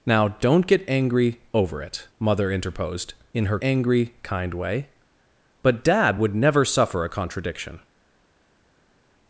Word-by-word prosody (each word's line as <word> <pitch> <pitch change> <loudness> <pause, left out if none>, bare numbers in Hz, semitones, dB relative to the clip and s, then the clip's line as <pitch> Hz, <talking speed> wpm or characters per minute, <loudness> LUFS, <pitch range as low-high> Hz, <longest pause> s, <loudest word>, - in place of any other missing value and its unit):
"Now, 110 -3 +4
don't 125 - +3
get 190 0 +3
angry 125 -3 +1
over 100 -7 0
it," - - -10
Mother 105 -3 0
interposed, 95 -2 -5 0.2
in 115 -2 0
her 105 +1 -1
angry, 125 -2 +1
kind 90 -4 -5
way. 105 +11 -4 0.7
But 125 -2 +2
Dad 170 - +4
would 110 -2 0
never 145 +5 +4
suffer - - +1
a - - -5
contradiction. - - -7
120 Hz, 130 wpm, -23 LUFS, 105-130 Hz, 0.7 s, Now